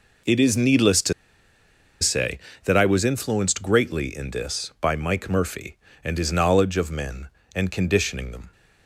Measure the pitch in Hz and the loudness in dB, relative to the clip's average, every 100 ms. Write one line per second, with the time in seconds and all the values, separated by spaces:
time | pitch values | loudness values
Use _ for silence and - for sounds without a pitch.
0 | _ _ - 120 131 110 123 135 110 92 | _ _ -2 2 2 2 2 4 6 4
1 | - - _ _ _ _ _ _ _ _ | 0 -4 _ _ _ _ _ _ _ _
2 | - - 60 - - - - 95 101 98 | -2 -2 -4 -6 -16 -6 2 4 4 4
3 | 117 135 - 107 95 - 95 113 82 80 | 2 -2 -2 0 0 -2 2 2 2 -4
4 | 67 50 69 60 64 - - _ 80 76 | -6 -6 -8 -8 -6 -8 -10 _ -2 -2
5 | 80 98 - 95 90 - - - _ - | -2 -4 -2 -2 -2 -8 -14 -20 _ -12
6 | - 85 78 85 85 95 95 90 80 76 | -6 -4 -2 2 4 4 2 0 -4 -6
7 | 69 64 69 _ _ 92 92 - 90 98 | -8 -10 -16 _ _ -6 -4 -2 0 0
8 | - 71 64 60 58 _ _ _ | 0 -6 -10 -12 -16 _ _ _